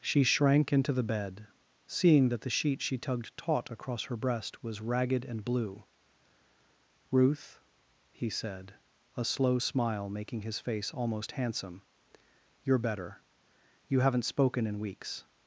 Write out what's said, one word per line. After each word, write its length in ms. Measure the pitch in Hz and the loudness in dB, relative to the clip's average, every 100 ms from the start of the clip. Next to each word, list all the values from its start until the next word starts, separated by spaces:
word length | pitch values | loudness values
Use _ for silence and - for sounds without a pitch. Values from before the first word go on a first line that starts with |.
She 220 | - 147 | 2 2
shrank 500 | 131 - 143 143 147 | 4 4 6 6 4
into 180 | 139 131 | 2 2
the 120 | 127 | 0
bed, 420 | 113 110 101 98 107 _ _ _ | 0 -2 -4 -10 -16 _ _ _
seeing 440 | _ - 180 151 127 | _ 2 6 8 6
that 120 | 117 | 2
the 80 | 123 | -4
sheet 320 | - 151 135 | -2 -2 -2
she 160 | - 127 | -4 -4
tugged 400 | - 123 113 - | -2 -4 -4 -8
taut 320 | - 139 - | -2 -2 -2
across 360 | 117 - 120 | -10 -6 -6
her 120 | - 117 | -4 -2
breast 460 | 127 117 - - | -2 -2 -6 -10
was 180 | 117 104 | -8 -6
ragged 420 | 113 123 127 127 | -2 0 2 0
and 220 | 127 113 | -2 -6
blue. 380 | 107 123 107 101 - _ _ _ _ _ _ _ _ _ _ _ _ | -2 0 -2 -6 -18 _ _ _ _ _ _ _ _ _ _ _ _
"Ruth," 480 | 131 131 151 - - _ _ _ _ _ | 4 4 2 -10 -20 _ _ _ _ _
he 180 | _ 117 | _ -4
said, 440 | - 110 95 95 - _ _ _ | -4 -6 -8 -14 -20 _ _ _
a 80 | - | -6
slow 360 | 117 - 127 123 | -6 0 2 2
smile 520 | - 131 117 107 101 | 0 0 0 -2 -4
making 320 | 104 104 113 | -6 -6 -6
his 160 | 107 107 | -6 -6
face 320 | - 110 98 | -4 -4 -4
almost 420 | 120 120 107 107 | -4 -2 -2 -6
handsome, 480 | - 123 113 95 87 _ _ _ - _ _ _ _ | -4 -4 -4 -8 -12 _ _ _ -20 _ _ _ _
"you're 140 | 131 131 | 2 2
better. 440 | 113 104 90 101 _ _ _ _ _ _ _ | 2 -2 -8 -12 _ _ _ _ _ _ _
You 120 | 131 | 4
haven't 260 | 135 123 - | 4 2 0
spoken 400 | - 131 123 110 | 2 2 2 -2
in 140 | 104 | -2
weeks." 440 | 104 92 - - - _ | -6 -6 -12 -12 -16 _